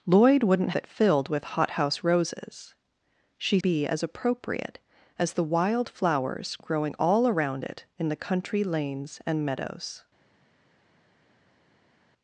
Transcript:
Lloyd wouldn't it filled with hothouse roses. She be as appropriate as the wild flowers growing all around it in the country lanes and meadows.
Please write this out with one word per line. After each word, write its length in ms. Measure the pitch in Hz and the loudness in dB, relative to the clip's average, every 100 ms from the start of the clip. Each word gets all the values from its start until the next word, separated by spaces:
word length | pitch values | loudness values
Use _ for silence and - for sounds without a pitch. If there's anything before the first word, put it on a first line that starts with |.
| - | 6
Lloyd 340 | 185 247 277 | 6 8 6
wouldn't 300 | 214 185 180 | 4 4 2
it 120 | - - | -2 -6
filled 420 | - 214 147 135 | 0 4 4 2
with 160 | 151 | -4
hothouse 580 | - - 160 - 143 - | -4 -2 -2 0 -2 0
roses. 720 | 170 175 165 - - - - _ _ _ _ _ _ _ | 2 2 0 -6 -14 -18 -20 _ _ _ _ _ _ _
She 220 | - 196 | 0 0
be 240 | 185 160 143 | 2 0 0
as 160 | 151 | -2
appropriate 760 | 160 - 247 247 - - - - _ _ _ - | -4 -2 -2 -2 -4 -6 -6 -14 _ _ _ -4
as 180 | 170 | -2
the 100 | - | -2
wild 440 | 156 165 185 233 240 | 0 0 0 0 -4
flowers 680 | - 180 143 131 - - - | -2 0 0 -2 -6 -10 -12
growing 380 | - 156 151 - | -4 -2 -2 0
all 300 | 165 214 247 | 2 4 2
around 360 | 170 143 135 | 0 -2 -4
it 220 | - - - - | -6 -10 -18 -4
in 100 | 160 | -4
the 80 | 151 | -2
country 460 | - 185 - 208 | -2 -2 0 -4
lanes 580 | 196 160 143 139 143 - - | -2 -2 -2 -6 -10 -10 -4
and 180 | 156 | -2
meadows. 600 | 147 131 - - - - _ _ _ _ _ _ _ _ _ _ _ _ _ _ _ _ _ _ _ _ _ _ | -2 -4 -6 -8 -12 -14 _ _ _ _ _ _ _ _ _ _ _ _ _ _ _ _ _ _ _ _ _ _